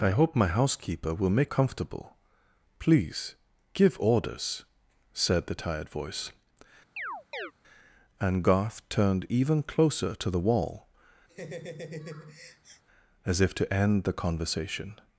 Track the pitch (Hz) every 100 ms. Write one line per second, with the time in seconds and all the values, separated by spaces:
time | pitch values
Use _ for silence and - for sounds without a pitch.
0 | 98 98 160 131 92 92 135 - - 85
1 | 80 82 95 107 143 - 135 - 90 -
2 | - _ _ _ _ _ _ _ - 160
3 | 82 - - - _ _ _ - 196 -
4 | 107 117 - - - - - _ _ _
5 | _ - - 87 - 87 87 78 78 73
6 | 71 - - _ _ _ - - _ -
7 | 1077 855 _ 523 381 _ _ - - _
8 | _ _ 98 92 87 95 107 - _ -
9 | 101 95 90 123 135 156 - - 156 -
10 | 92 - 101 90 95 117 80 82 _ _
11 | _ _ _ - 156 170 165 151 160 160
12 | 156 151 156 - - - - - _ _
13 | _ _ - 90 95 - - 98 101 104
14 | 90 - 90 82 80 - 78 - 98 104
15 | _